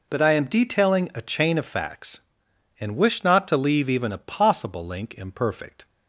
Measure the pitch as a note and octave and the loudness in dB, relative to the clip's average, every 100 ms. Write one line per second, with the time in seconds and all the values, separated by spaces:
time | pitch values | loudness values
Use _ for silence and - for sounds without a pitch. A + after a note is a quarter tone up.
0 | _ C#3+ D#3 D3+ C3+ A3 B3 - G3 F#3+ | _ 2 2 2 2 0 0 2 2 2
1 | F3+ A#2+ - - D#3 D#3+ - F#2+ D#2 - | -2 -8 -8 0 2 0 -2 -6 -6 -10
2 | - - _ _ _ _ _ _ G#2+ G#2+ | -16 -16 _ _ _ _ _ _ -8 0
3 | A3+ - F3+ F#3+ F#3+ C#3+ C#3+ D3 C3+ B2+ | 0 2 4 4 4 0 2 0 2 0
4 | A#2 G2 - - G#3+ - G#2+ F2 E2+ F2+ | -2 -6 -12 2 2 2 -4 -8 -6 -8
5 | G#2+ - F#2+ - A#2 - - - - _ | -8 -10 -12 -2 -2 -2 -14 -18 -20 _